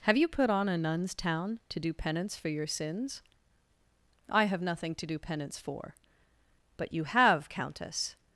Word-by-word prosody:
Have 215 +3 +6
you 330 +4 +6
put 275 -6 +2
on 200 -1 +3
a 185 -3 +1
nun's 165 +3 -1
town 180 +6 -2
to - - -5
do 165 0 -2
penance 170 +6 -3
for 165 - -5
your 150 0 -3
sins?" 170 - -4 1.1
"I 215 +1 +6
have 195 -3 -1
nothing 170 -2 -3
to 175 - -6
do 160 -2 -4
penance 150 -2 -6
for." - - -9 0.8
"But - - -5
you 165 - -1
have, 190 - +6
Countess! - - -4
170 Hz, 170 wpm, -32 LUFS, 160-205 Hz, 1.1 s, Have